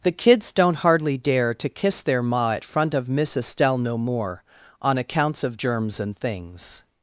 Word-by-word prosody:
The 180 Hz, -, +3 dB
kids 235 Hz, +6 st, +4 dB
don't 180 Hz, -3 st, +4 dB
hardly 155 Hz, -3 st, +3 dB
dare 125 Hz, -3 st, +1 dB
to 120 Hz, -, -4 dB
kiss 195 Hz, -1 st, -2 dB
their 125 Hz, -2 st, 0 dB
ma 120 Hz, -2 st, +1 dB
at 105 Hz, -, -6 dB
front 155 Hz, 0 st, -1 dB
of 135 Hz, -3 st, -1 dB
Miss 145 Hz, +2 st, -1 dB
Estelle 130 Hz, +2 st, +1 dB
no 120 Hz, -1 st, -2 dB
more, 115 Hz, -6 st, -4 dB, 0.4 s
on 135 Hz, -1 st, +2 dB
accounts 150 Hz, +5 st, -1 dB
of 120 Hz, -5 st, -4 dB
germs 110 Hz, -3 st, -3 dB
and 105 Hz, -1 st, -5 dB
things. 90 Hz, -7 st, -9 dB
125 Hz, 190 wpm, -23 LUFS, 115-150 Hz, 0.4 s, kids